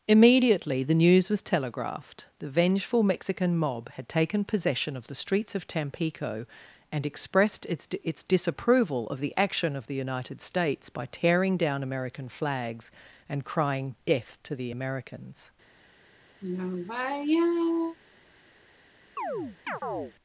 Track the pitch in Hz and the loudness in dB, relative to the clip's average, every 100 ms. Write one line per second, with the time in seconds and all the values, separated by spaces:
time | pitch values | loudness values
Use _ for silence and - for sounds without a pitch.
0 | - 220 233 254 247 190 151 131 135 160 | 8 10 10 8 6 2 0 -2 2 6
1 | 170 185 180 208 - 165 127 - - - | 8 8 6 -2 0 -2 -2 -6 -6 -8
2 | - - - _ 151 139 180 190 - 240 | -12 -20 -20 _ -2 2 4 2 2 2
3 | 208 170 - 185 180 170 151 117 117 - | 2 2 -4 -2 0 2 0 -4 -10 -14
4 | 120 160 165 208 202 208 160 123 - 131 | -2 0 2 0 0 0 0 -2 -4 -8
5 | - 135 - 202 226 190 - 160 147 - | -8 -8 -2 -2 -2 -8 -6 -4 -4 -4
6 | 165 - 131 110 120 - - - _ 147 | -4 -4 -6 -6 -10 -16 -20 -20 _ -4
7 | 143 - - 190 208 - - 165 - - | -4 -6 0 2 2 0 -6 -8 -6 -6
8 | 165 - - 185 - - - 254 190 131 | -6 -8 0 0 0 -2 2 4 4 -2
9 | 110 127 139 - 196 - 165 139 - 135 | -4 -4 -4 -2 -2 0 -2 -4 -6 -6
10 | 131 127 127 131 - 185 165 131 - - | -4 -6 -6 -10 -6 -2 0 -2 -6 -10
11 | 127 - 170 175 190 180 160 139 131 131 | -10 0 4 4 2 2 0 0 -4 -4
12 | 127 - 127 - 151 131 117 117 - - | -6 -8 -12 -4 -2 -2 -4 -8 -14 -20
13 | - - - 143 - - 143 135 135 120 | -20 -20 -8 -6 -4 -2 0 -2 -6 -8
14 | - 139 - - - 135 123 120 131 135 | 0 0 0 -18 -10 -8 -6 -6 -6 -6
15 | - 131 127 - - _ _ _ _ _ | -8 -16 -16 -16 -18 _ _ _ _ _
16 | _ _ _ _ 190 180 185 180 180 240 | _ _ _ _ -8 -6 -4 -6 -6 -6
17 | 262 285 294 330 339 339 330 330 330 330 | -4 -4 2 4 4 2 0 0 -2 -8
18 | _ _ _ _ _ _ _ _ _ _ | _ _ _ _ _ _ _ _ _ _
19 | _ 1047 784 480 277 190 - 480 254 185 | _ -10 -8 -6 -8 -12 -12 -10 -6 -8
20 | 170 _ | -8 _